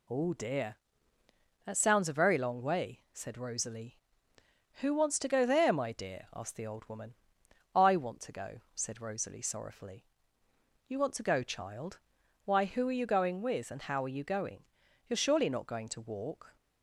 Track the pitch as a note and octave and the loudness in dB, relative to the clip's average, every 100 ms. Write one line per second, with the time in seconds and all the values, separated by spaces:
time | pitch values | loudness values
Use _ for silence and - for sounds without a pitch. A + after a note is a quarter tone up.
0 | _ B2+ E3+ E3 G#2+ C#3 A2 A2 _ _ | _ -2 -2 -2 -2 -2 -4 -8 _ _
1 | _ _ _ _ _ _ - G3 A3 G#3 | _ _ _ _ _ _ -6 2 6 6
2 | E3 C#3+ F#3 D#3+ B2 B2 B2+ F3 G#2+ A#2+ | 4 4 6 6 2 -2 0 0 0 -8
3 | _ - - A#2 B2 A#2 B2 A2+ A#2 _ | _ -12 -10 -8 -6 -4 -4 -6 -12 _
4 | _ _ _ _ _ _ _ - C#4 D4 | _ _ _ _ _ _ _ -4 0 2
5 | D4+ - C4 C4+ B3 D4 D#4+ D#3+ A#2 A#2 | 2 2 2 2 4 6 4 4 0 -4
6 | F#2+ F#2 - - A2+ - A2 A2 A2 A2 | -8 -10 -12 -10 -10 -8 -8 -8 -10 -12
7 | A2 - _ _ _ _ _ F#3 F#3+ F#3 | -12 -16 _ _ _ _ _ 6 6 6
8 | B2 - - - G2 A2+ _ - - A2 | 0 -8 -12 -8 -10 -10 _ -8 -6 -6
9 | A2+ A2 G2 G2+ - G#2+ G#2 - G2 G2 | -8 -6 -6 -6 -6 -6 -8 -12 -14 -14
10 | _ _ _ _ _ _ _ _ _ C4+ | _ _ _ _ _ _ _ _ _ 0
11 | C#4 - - D3 B2 - F#2 G#2+ E3 - | 0 0 0 2 0 -6 -8 -8 -10 -12
12 | _ _ _ _ - G3 G3 B3 B3+ B3+ | _ _ _ _ 2 2 2 0 0 0
13 | A#3 G3 F3+ F#3 A#3+ F3 A#2 C3+ - C#3 | 2 2 2 0 -2 -2 -4 -10 -4 -2
14 | C3 C3+ D3 G3 D#3 G2 _ _ _ _ | -2 -4 -2 -2 -2 -8 _ _ _ _
15 | _ A#3+ - D#4 F#3+ B2 - A#2 A2 - | _ 0 4 4 4 0 -4 -8 -6 -10
16 | A2+ G#2 A#2+ - - _ _ _ | -8 -6 -6 -8 -18 _ _ _